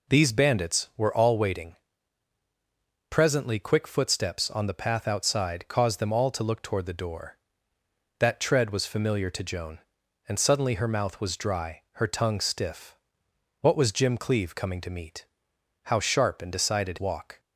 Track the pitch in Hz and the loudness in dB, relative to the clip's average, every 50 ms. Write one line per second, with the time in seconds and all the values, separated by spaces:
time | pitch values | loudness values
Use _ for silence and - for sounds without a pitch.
0 | _ _ 135 147 156 131 110 110 139 147 127 98 85 85 - - - - _ - | _ _ 4 6 6 4 4 4 4 4 4 2 0 -2 -2 -4 -4 -6 _ -2
1 | 107 107 - 113 113 120 117 107 107 98 92 90 82 85 - _ _ _ _ _ | -2 0 4 4 4 4 4 2 0 0 -2 -4 -8 -12 -18 _ _ _ _ _
2 | _ _ _ _ _ _ _ _ _ _ _ _ _ _ _ _ _ _ _ _ | _ _ _ _ _ _ _ _ _ _ _ _ _ _ _ _ _ _ _ _
3 | _ _ - - 156 160 139 147 123 120 110 101 _ - 156 156 - - - 147 | _ _ 4 4 4 4 4 0 -2 -2 -4 -4 _ 2 2 2 2 0 -2 -2
4 | 131 - - - 107 90 - - - - - 107 104 101 95 - - 117 113 113 | 0 0 0 0 -2 -4 -2 -4 -6 -4 -2 -2 -2 -2 -4 -2 -2 -2 -2 0
5 | - 113 104 98 - - - 110 95 87 85 87 - _ - 127 123 117 104 - | -2 -2 -2 0 -2 -2 0 0 -2 -2 -4 -8 -10 _ 2 2 4 4 2 0
6 | 110 104 107 117 127 135 - - 117 107 113 - - - 110 98 87 92 87 - | -2 0 0 0 0 0 -2 -4 -2 -2 -4 -4 -4 -4 -4 -4 -4 -4 -8 -8
7 | 92 87 82 82 85 - - _ _ _ _ _ _ _ _ _ _ _ _ _ | -8 -8 -8 -10 -14 -16 -18 _ _ _ _ _ _ _ _ _ _ _ _ _
8 | _ _ _ _ 120 117 - _ - - 147 131 117 104 104 98 - - - 107 | _ _ _ _ 2 2 2 _ 0 2 4 2 2 2 0 -4 -4 -2 -2 -2
9 | 107 107 107 101 95 92 - - 95 - - 87 82 80 80 - _ _ _ _ | 0 0 0 0 -2 -4 -4 -6 -8 -6 -6 -8 -8 -10 -12 -16 _ _ _ _
10 | _ _ _ _ _ - 107 - - - 143 139 139 127 117 85 117 113 110 104 | _ _ _ _ _ -6 -2 0 4 4 4 4 2 -2 0 0 0 0 0 0
11 | 101 95 - - 107 92 87 - - 104 95 87 82 82 80 - _ _ _ - | -2 -4 -4 -4 -6 -6 -4 -4 -2 -2 -2 -2 -4 -8 -10 -14 _ _ _ -2
12 | 117 107 - - 117 113 107 95 - - - - 107 82 - - - - _ _ | -2 -2 0 0 0 0 0 0 -2 -4 -2 -2 -4 -6 -6 -10 -18 -20 _ _
13 | _ _ _ _ _ _ _ _ _ _ _ _ - 147 175 160 139 110 - - | _ _ _ _ _ _ _ _ _ _ _ _ 4 4 4 6 2 2 2 2
14 | 131 127 123 113 - - 131 113 92 85 - - - 95 92 90 - 92 90 87 | 2 2 2 -2 0 0 0 0 0 -4 -6 -6 -6 -6 -6 -6 -8 -8 -8 -8
15 | 82 78 _ - - _ _ _ _ _ _ _ _ _ _ _ _ - 120 110 | -10 -12 _ -18 -18 _ _ _ _ _ _ _ _ _ _ _ _ 0 0 0
16 | - - - 143 127 101 - - 90 90 87 92 - - 107 104 98 92 85 - | 2 2 2 4 2 2 0 -4 -10 -6 -4 -2 -2 0 0 0 -2 -2 -4 -4
17 | 95 95 85 78 - _ - _ _ _ _ | -4 -4 -4 -4 -10 _ -20 _ _ _ _